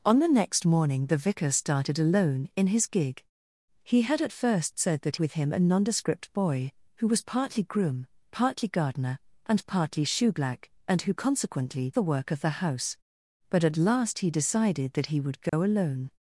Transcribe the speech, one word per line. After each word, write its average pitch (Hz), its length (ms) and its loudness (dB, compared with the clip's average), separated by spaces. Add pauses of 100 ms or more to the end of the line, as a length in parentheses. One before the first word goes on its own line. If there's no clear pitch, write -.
On 220 140 6
the 320 100 4
next 262 380 2
morning 151 400 2
the 147 160 0
Vicar 165 300 -2
started 143 480 -2
alone 160 560 2
in 196 120 2
his 220 200 0
gig. 135 360 -2 (600)
He 247 180 4
had 277 180 0
at 320 120 -2
first 214 480 -2
said 160 240 -2
that 147 160 -2
with 160 140 -2
him 147 180 -2
a - 80 0
nondescript 185 720 0
boy, 139 400 -2 (280)
who 226 80 0
was 226 180 0
partly 247 380 -4
groom, 143 440 -2 (240)
partly 233 380 -2
gardener, 135 500 -2 (260)
and 214 200 0
partly 156 400 -2
shoeblack, 147 640 -2 (180)
and 185 140 2
who 196 120 -2
consequently 135 840 -4
the 247 80 0
work 147 300 -2
of 147 100 -4
the 151 180 -2
house; 143 380 -4 (500)
but 175 160 2
at 156 140 2
last 220 400 2
he 180 120 0
decided 156 640 0
that 143 140 -2
he 147 160 -2
would 139 180 -6
go 160 240 -2
alone. 156 460 0 (220)